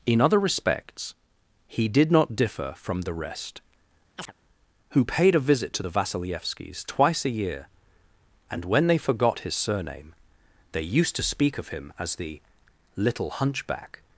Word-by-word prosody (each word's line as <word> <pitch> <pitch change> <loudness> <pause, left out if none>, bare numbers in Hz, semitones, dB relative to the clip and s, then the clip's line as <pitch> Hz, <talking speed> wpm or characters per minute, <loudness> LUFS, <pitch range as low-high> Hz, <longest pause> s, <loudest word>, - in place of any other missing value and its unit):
In 115 -1 +4
other 205 - +6
respects 195 -4 -1 0.5
he 115 -1 -1
did 145 +9 +4
not 155 -8 +5
differ - - -1
from 90 0 -5
the 85 - -5
rest, 80 -1 -8 1.3
who 135 -3 +4
paid 175 +9 +5
a - - +4
visit 140 -2 +2
to - - -1
the - - -6
Vasilyevskys 90 -2 -4
twice 150 +4 +3
a 135 - 0
year, 100 - -5 0.8
and 85 - -7
when 140 - +4
they 170 -1 +6
forgot 120 -6 +1
his - - -4
surname 85 -6 -4 0.6
they 80 - -3
used 170 0 +3
to - - -2
speak 145 -1 +1
of - - -8
him 70 +1 -10
as - - -3
the 80 -3 -9 0.5
"little - - -1
hunchback." 135 -2 -4
120 Hz, 150 wpm, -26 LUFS, 90-145 Hz, 1.3 s, other